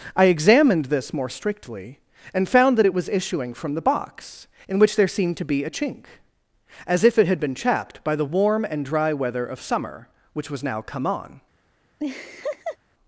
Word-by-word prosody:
I 190 - +7
examined 185 - +6
this 135 -1 -3
more 135 -4 -4
strictly, 130 - -8 0.3
and 185 -1 0
found 255 0 +6
that 220 -3 +6
it 195 - +4
was 180 -1 -3
issuing 180 -10 -3
from 145 +4 -6
the 165 - -4
box, 275 - -3 0.2
in 195 0 -2
which 215 0 +6
there 205 -3 +5
seemed 175 -2 -2
to - - -6
be 140 -2 -1
a 155 - -6
chink, 290 - -6 0.8
as 180 +3 0
if 235 0 +6
it 215 - +6
had 185 - +1
been 140 -4 -3
chapped 245 - -2
by 155 0 -1
the 150 0 -1
warm 205 +8 +1
and 150 -7 -5
dry 155 +2 0
weather 125 -3 -3
of - - -11
summer, - - -5 0.3
which 150 0 -8
was 140 -2 -8
now 125 -6 -4
come 135 +6 -6
on. 195 - -6
170 Hz, 190 wpm, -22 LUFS, 140-205 Hz, 0.8 s, I